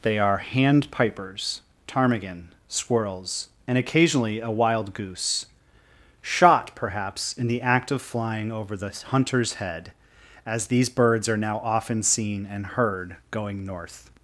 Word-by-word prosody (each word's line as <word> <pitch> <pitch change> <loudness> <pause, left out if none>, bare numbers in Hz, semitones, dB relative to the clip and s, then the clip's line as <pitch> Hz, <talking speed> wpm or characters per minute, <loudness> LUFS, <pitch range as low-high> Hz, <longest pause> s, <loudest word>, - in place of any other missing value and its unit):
They 110 -1 +2
are 100 -1 +3
hand 140 +8 +3
pipers, 100 -5 -2 0.3
ptarmigan, 105 -9 0 0.2
squirrels, 95 -6 -2 0.2
and 125 0 +2
occasionally 125 -5 +3
a 115 0 -7
wild 110 -3 +1
goose, 95 -4 -2 0.8
shot, - - +6
perhaps, - - -4
in 120 - -2
the 120 +1 -1
act 125 +1 +2
of 130 -3 -1
flying 115 -3 -4
over 110 -1 -7
the 100 0 -8 0.2
hunter's 130 -3 +1
head, - - -8 0.5
as 110 -2 -3
these 125 0 +3
birds 115 -4 +3
are 110 -1 +1
now 105 0 -2
often 110 0 -1
seen 105 -2 +2
and 100 0 -7
heard 95 -5 -2 0.2
going 100 -3 -6
north. 85 -10 -12
110 Hz, 140 wpm, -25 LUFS, 100-120 Hz, 0.8 s, shot